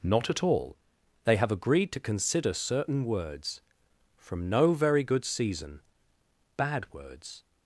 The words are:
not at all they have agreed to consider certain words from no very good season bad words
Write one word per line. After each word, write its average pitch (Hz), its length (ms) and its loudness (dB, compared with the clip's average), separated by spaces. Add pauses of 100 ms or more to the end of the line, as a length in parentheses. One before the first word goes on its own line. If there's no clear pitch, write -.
not 107 260 2
at 170 140 -2
all 90 340 0 (480)
they 113 100 8
have 107 160 2
agreed 147 400 2
to - 80 -8
consider 104 540 -2
certain 139 520 -2
words 82 560 -6 (560)
from 87 320 -6
no 147 240 6
very 147 300 4
good 131 220 0
season 76 560 -4 (760)
bad 139 360 -2
words 67 500 -16 (220)